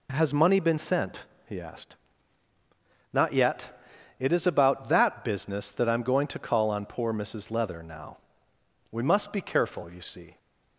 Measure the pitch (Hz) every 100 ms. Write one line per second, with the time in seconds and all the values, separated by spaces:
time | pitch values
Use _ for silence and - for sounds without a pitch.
0 | - 131 156 147 170 196 165 156 - 175
1 | 95 - - _ _ 95 85 - - -
2 | _ _ _ _ _ _ _ _ _ _
3 | _ 131 160 135 123 - - - - -
4 | - _ 135 170 180 151 135 135 113 170
5 | 226 - 120 101 - 101 - - 117 117
6 | 117 131 147 - - 117 107 104 101 -
7 | 117 110 101 110 - 113 107 82 82 78
8 | 76 - _ _ _ _ _ _ _ 113
9 | 131 202 - 208 - 151 117 - 85 90
10 | - 90 87 - _ _ _